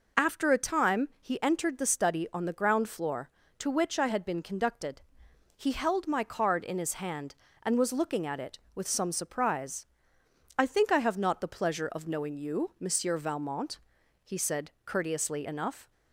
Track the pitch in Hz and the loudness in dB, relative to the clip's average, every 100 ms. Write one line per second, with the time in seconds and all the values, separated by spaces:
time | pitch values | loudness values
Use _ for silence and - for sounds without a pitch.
0 | _ - 311 - 311 262 - 320 214 196 | _ 2 2 2 2 4 2 2 2 2
1 | 285 _ - 254 277 330 339 262 269 - | -2 _ -8 -2 0 0 0 -2 -2 2
2 | 175 165 170 175 175 175 202 220 220 - | 2 2 -4 -4 -4 0 2 4 0 -2
3 | 165 127 143 _ _ _ 285 269 247 - | -4 -4 -8 _ _ _ -2 0 0 0
4 | 262 214 180 175 - 196 233 - 156 139 | 0 0 -2 -4 -4 -2 -2 -2 -10 -10
5 | - - - - _ _ 277 247 311 381 | -20 -20 -20 -20 _ _ -2 0 0 0
6 | 330 285 220 - 214 175 - 185 165 - | 0 -2 -2 0 2 2 0 -4 -2 -4
7 | 185 151 143 - _ _ - 240 254 254 | -4 -4 -8 -14 _ _ 2 4 4 2
8 | 330 220 156 139 127 - _ - 190 - | 0 0 -2 -4 -6 -12 _ -8 -2 0
9 | 180 170 170 - 247 147 135 - - _ | 0 -2 -6 0 0 0 -4 -10 -12 _
10 | _ _ _ _ _ - 262 403 415 330 | _ _ _ _ _ 0 2 4 4 6
11 | 233 190 190 170 180 - 175 160 156 160 | 4 2 0 2 -4 0 0 0 -4 -4
12 | 160 160 147 147 147 156 339 _ 180 - | -2 -2 -2 -4 -2 0 -2 _ -2 0
13 | 180 165 151 147 143 139 285 - - _ | 0 -2 -2 -2 -2 -4 -4 -8 -16 _
14 | _ _ _ 190 - 147 151 _ - 190 | _ _ _ -4 -2 -2 -6 _ -4 -2
15 | 160 156 - 147 - 147 185 - - _ | -2 -2 -2 -4 -4 -4 -4 -6 -20 _
16 | _ | _